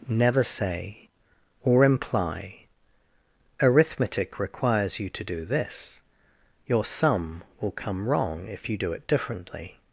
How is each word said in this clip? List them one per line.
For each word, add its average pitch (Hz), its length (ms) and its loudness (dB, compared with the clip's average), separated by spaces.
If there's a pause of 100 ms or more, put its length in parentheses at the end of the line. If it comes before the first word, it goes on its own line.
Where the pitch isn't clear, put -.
Never 120 360 4
say, 92 680 -4 (520)
or 127 220 6
imply, 92 840 0 (920)
Arithmetic 127 760 2
requires 110 640 0
you 95 80 -4
to - 160 -10
do 85 180 -6
this; - 560 -6 (680)
your 113 180 2
sum 87 580 0 (160)
will 101 140 -2
come 98 340 -4
wrong 98 400 -2
if 104 220 -10
you 107 80 -2
do 87 160 -4
it - 160 -10
differently.'' 92 720 0 (120)